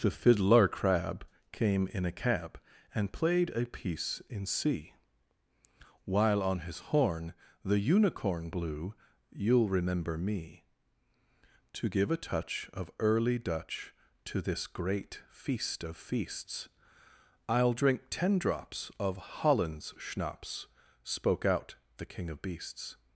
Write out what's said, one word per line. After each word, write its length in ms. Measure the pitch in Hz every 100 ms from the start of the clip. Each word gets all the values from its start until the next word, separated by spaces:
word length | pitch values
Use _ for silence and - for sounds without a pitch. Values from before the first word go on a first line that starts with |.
The 80 | 101
fiddler 580 | - 123 107 98 117 98
crab 580 | - 98 90 87 92 - _ _
Came 360 | - 110 98 95
in 160 | 98
a 120 | 90 85
cab, 420 | 123 95 82 - _ - _
And 180 | 117 101
played 380 | - 165 180 175
a 160 | 117 123
piece 520 | - 98 80 - - -
in 180 | 107 98
C; 480 | - 151 101 76 _ _ _ _ _ _ _ _ _ - _
While 360 | - 95 110 104
on 200 | 95 92
his 180 | 80 - -
horn, 460 | 151 120 82 82 - - _
The 140 | 90 104
Unicorn 720 | 104 196 208 - 104 85 82
Blew, 460 | 92 85 76 87 - _ _ _
You'll 380 | - 101 123 107
Remember 480 | 92 87 90 82 80
Me. 460 | 95 101 82 87 _ _ _ _ _ _ _ _ _ _ _
"To 140 | - 110
give 220 | 95 101
a 140 | -
touch 440 | - 85 - - -
Of 160 | 98 87 -
early 380 | 107 113 117 123
Dutch 560 | 104 80 - - - _ _ _
To 160 | - 98
this 240 | 92 87
great 560 | - - 90 101 - - -
feast 540 | - - 123 - -
of 140 | 82 82
feasts, 720 | - 123 95 - - - - _ _ _ - - _ _ -
I'll 260 | 120 123
drink 280 | 120 139 131 -
ten 300 | - 180 196
drops 500 | 104 78 - - - -
Of 440 | 98 92 - -
Holland's 500 | 156 127 82 78 - -
schnapps," 680 | - - 80 - - - - _ _ _
Spoke 420 | - - 107 90
out 300 | 98 90 - - _ -
the 100 | 90
King 240 | - 85
of 100 | 76
Beasts. 540 | 95 85 - - - - _